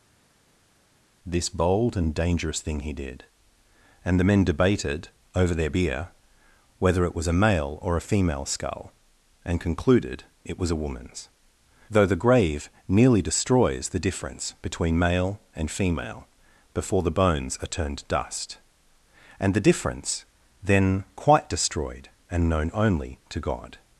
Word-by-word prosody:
This 85 0 -2
bold 100 +8 +1
and 80 -4 -1
dangerous 80 -2 -1
thing 75 -2 -6
he 75 +1 -8
did, 70 -1 -11 0.8
and 90 +1 +2
the 90 - +3
men 100 0 +6
debated, 90 -3 0 0.2
over 90 -1 +2
their 80 -2 -1
beer, 90 0 -1 0.7
whether 90 -1 +3
it 85 - -3
was 85 0 -4
a 85 - +1
male 85 -7 +2
or 85 -1 -2
a 85 - 0
female 85 -10 0
skull, - - -5 0.5
and 85 -1 -2
concluded 115 +8 +1 0.2
it - - -9
was 90 -3 -2
a - - +1
woman's, 75 -5 -9 0.6
'though 105 -2 +5
the 100 - +2
grave 90 - +3 0.2
nearly 110 +2 +7
destroys 80 - +2
the - - -3
difference - - -5
between 80 -1 -2
male 90 +3 +1 0.2
and 80 -1 -5
female 85 -3 -3 0.5
before 95 - -1
the 85 - 0
bones 80 -7 +1
are - - -6
turned 70 -1 -6
dust, - - -4 0.8
and 95 0 +2
the - - +2
difference 70 - +1 0.4
then 95 -1 +3
quite 150 +1 +5
destroyed 65 +2 -2 0.2
and 85 -1 0
known 80 0 -1
only 90 - 0
to - - -7
God.' - - -7
85 Hz, 145 wpm, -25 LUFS, 80-95 Hz, 0.8 s, nearly